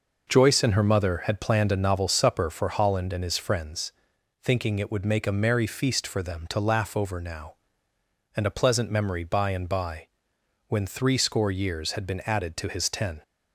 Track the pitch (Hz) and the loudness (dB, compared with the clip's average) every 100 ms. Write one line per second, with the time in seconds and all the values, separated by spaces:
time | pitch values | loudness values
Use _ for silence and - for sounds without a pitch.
0 | _ _ - 131 139 - 127 101 104 107 | _ _ 2 6 6 6 4 4 4 4
1 | 98 85 - 101 - 110 104 95 98 98 | 4 0 -2 -4 2 2 4 2 2 2
2 | 95 - 127 - 82 - 95 - 104 95 | 0 2 2 2 -4 -2 -4 2 2 2
3 | 92 92 87 - - 95 78 82 - _ | -2 -4 -4 -4 -2 -2 -2 -10 -10 _
4 | _ _ _ _ - 123 113 101 101 104 | _ _ _ _ -2 0 0 -2 -2 -2
5 | 104 107 104 101 110 120 107 - 139 - | 0 0 0 0 2 2 0 -2 -2 -2
6 | - 101 90 82 80 110 104 110 107 107 | -4 -6 -6 -8 -4 -2 2 0 0 -4
7 | 98 90 85 80 73 _ _ _ _ _ | -4 -6 -8 -10 -14 _ _ _ _ _
8 | _ _ _ - 101 - 131 113 101 107 | _ _ _ -2 -2 2 2 2 0 0
9 | 104 87 85 101 101 92 87 95 87 80 | 0 -2 -2 0 0 -2 -2 -2 -2 -10
10 | - _ _ _ _ _ _ 110 98 - | -16 _ _ _ _ _ _ -2 -2 -2
11 | 131 131 - 113 104 95 98 80 80 - | 0 2 0 0 0 0 -2 -2 -6 -6
12 | 95 92 - 107 87 - 101 92 - - | -6 -6 -2 -2 -2 -6 -6 -4 -4 -4
13 | 98 76 _ _ _ | -6 -6 _ _ _